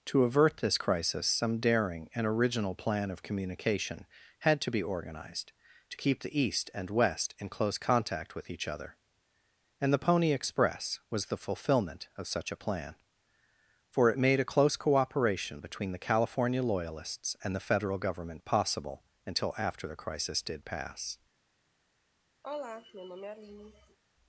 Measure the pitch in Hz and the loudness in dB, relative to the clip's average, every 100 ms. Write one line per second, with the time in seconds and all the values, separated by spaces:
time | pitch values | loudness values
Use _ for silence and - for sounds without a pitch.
0 | - 139 123 135 156 - 110 - - 90 | 2 4 4 6 4 4 0 2 2 2
1 | - 95 - - 117 113 117 117 101 82 | 2 0 0 2 2 2 4 4 2 -4
2 | 82 120 110 110 123 117 101 90 113 104 | -6 -2 0 2 2 2 -2 -2 0 0
3 | 101 90 - 101 92 90 113 101 - - | 0 -6 -4 -2 -2 -2 0 0 -4 -8
4 | - - - _ 156 151 - 117 90 90 | -12 -20 -20 _ 2 2 0 -2 0 -4
5 | 82 78 - - - _ _ - _ - | -6 -12 -10 -10 -12 _ _ -20 _ -2
6 | 143 131 - 147 120 - - 101 92 107 | 0 0 -2 0 0 0 -4 -6 -2 2
7 | 110 80 - - 101 - 104 - - 123 | 2 2 -6 -6 -10 -2 -2 0 2 2
8 | 110 82 80 - - 85 - 76 71 - | 2 -6 -6 -12 -10 -8 -6 -6 -10 -14
9 | _ _ _ _ _ _ _ _ 139 139 | _ _ _ _ _ _ _ _ 2 4
10 | - 175 165 139 - - 101 80 - - | 4 4 4 2 0 4 2 2 -8 -8
11 | _ 110 - 104 - 95 - 131 90 69 | _ -4 -2 -4 -4 -4 2 2 2 -8
12 | - - 92 85 - - - 92 71 - | -14 -8 -2 -2 -4 -6 -4 -4 -6 -12
13 | _ _ _ _ _ _ _ _ _ - | _ _ _ _ _ _ _ _ _ 4
14 | 117 131 131 135 127 - 143 - 151 139 | 4 6 4 4 2 4 4 4 4 4
15 | 131 143 117 95 - 73 - - 98 90 | 4 2 2 2 -4 -10 -12 -6 -4 -4
16 | - 113 117 - 123 127 127 95 82 78 | 2 2 2 0 0 2 0 0 -2 -6
17 | - - - - 104 95 - 104 98 95 | -8 -8 -8 -6 -4 -4 2 2 2 -2
18 | 98 90 85 80 - 110 98 - 71 67 | -2 -4 -8 -10 0 2 2 -2 -6 -12
19 | _ _ - 87 104 - 101 - 78 78 | _ _ -8 -4 -4 -2 -4 -4 -10 -8
20 | - 78 - 78 - 78 - 82 69 - | -8 -6 -4 -4 -4 -10 -8 -8 -8 -10
21 | - - _ _ _ _ _ _ _ _ | -10 -12 _ _ _ _ _ _ _ _
22 | _ _ _ _ - 294 247 226 226 202 | _ _ _ _ -10 -8 -8 -12 -14 -16
23 | 185 180 196 214 208 208 208 214 _ _ | -14 -12 -12 -14 -16 -18 -20 -20 _ _
24 | _ _ | _ _